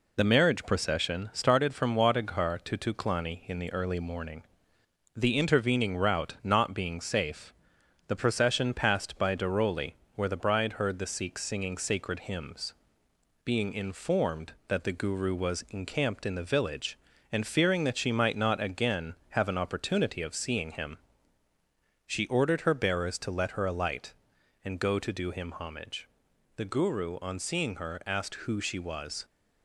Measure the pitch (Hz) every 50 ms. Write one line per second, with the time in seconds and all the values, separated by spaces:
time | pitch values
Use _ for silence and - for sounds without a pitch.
0 | _ _ _ - 107 104 113 135 170 175 120 - - - 101 90 - - 78 80
1 | - - 85 90 101 107 - - - 131 123 131 147 143 135 - 131 120 117 113
2 | 113 117 117 120 110 104 - - 87 82 85 87 - - 113 101 - 113 107 -
3 | - 107 92 85 82 82 85 87 - - 92 87 87 85 87 90 92 92 90 87
4 | 85 85 85 85 82 80 78 80 - _ _ _ _ _ _ _ _ _ _ _
5 | _ _ _ 117 117 123 113 135 160 165 156 131 110 123 123 123 117 101 92 90
6 | 95 104 98 82 78 - - - - 98 101 110 117 - 92 - 92 87 85 85
7 | - - - 107 87 76 - - - - _ _ _ _ _ _ _ _ _ _
8 | _ - 98 - - 120 - - 120 123 - - 131 123 120 - - 110 101 95
9 | - - - - 101 95 95 92 95 92 95 101 110 107 87 78 69 - - _
10 | _ _ _ - 101 95 98 92 - 104 107 110 110 107 - - 104 98 98 90
11 | 95 - - - 95 87 - - - - 110 101 98 92 90 - - - 107 95
12 | - - 92 85 - - 98 87 76 69 - - - - - _ _ _ _ _
13 | _ _ _ _ _ _ _ _ _ 123 120 113 104 101 - 104 98 95 92 -
14 | - - 135 147 131 90 80 80 80 - - _ _ - 101 90 - 101 87 -
15 | - 101 98 95 95 95 92 87 92 90 90 - - - - 98 92 - - 151
16 | 147 120 101 - - 107 92 90 85 87 139 143 123 80 73 - - - - _
17 | _ _ _ _ _ _ - 107 107 - - 156 165 180 185 180 160 131 120 -
18 | - 127 113 113 117 113 - 104 110 110 107 - 104 95 92 - 117 120 107 87
19 | 80 80 82 _ _ _ - 117 101 98 92 90 90 - - 90 - - 190 208
20 | 165 - - - 82 76 - - - - 123 104 80 78 - - 78 73 73 -
21 | _ _ _ _ _ _ _ _ _ _ _ _ _ _ _ _ _ _ _ _
22 | _ - - - 107 - 127 123 139 151 165 160 - 165 156 127 113 95 90 87
23 | 87 90 - - - - 92 90 92 92 - - 98 95 90 87 90 85 69 64
24 | - - - _ _ _ _ _ _ _ _ _ _ 95 92 90 - 101 101 101
25 | - - 98 95 90 90 82 92 87 85 - - 85 80 80 76 - - - -
26 | - _ _ _ _ _ _ _ _ _ _ - 110 95 - 131 175 202 143 104
27 | 87 85 87 - - 92 92 92 - - 165 175 170 120 95 - 87 82 85 90
28 | - 98 98 98 95 - - - - - 110 104 - - - 92 87 85 80 76
29 | 73 76 - - - _ _ _ _ _ _ _